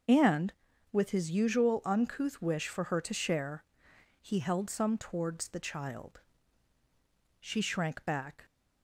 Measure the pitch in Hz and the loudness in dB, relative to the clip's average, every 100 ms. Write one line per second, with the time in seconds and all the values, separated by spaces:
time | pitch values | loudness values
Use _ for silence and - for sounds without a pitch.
0 | - 269 254 147 185 - _ _ _ 202 | 6 8 8 4 -2 -6 _ _ _ 0
1 | 202 196 160 185 220 226 233 226 185 202 | 2 0 0 0 2 4 2 2 0 0
2 | 240 - 277 - 165 151 - - 170 170 | 0 -2 -4 -2 -2 -2 -2 -6 -2 -2
3 | - 202 - 160 139 151 _ _ - - | -2 -6 0 0 -2 -10 _ _ -20 -20
4 | _ _ - 202 139 180 202 - 214 220 | _ _ -4 -2 0 -2 -2 -2 0 -2
5 | - 175 165 165 - 170 - 156 143 113 | -4 -4 -4 -6 -8 -8 -8 -6 -6 -8
6 | 98 - _ _ _ _ _ _ _ _ | -12 -20 _ _ _ _ _ _ _ _
7 | _ _ _ _ - 214 202 - 160 - | _ _ _ _ -6 -4 -2 -2 -2 -4
8 | - 143 139 - - _ _ _ | -4 -4 -6 -16 -20 _ _ _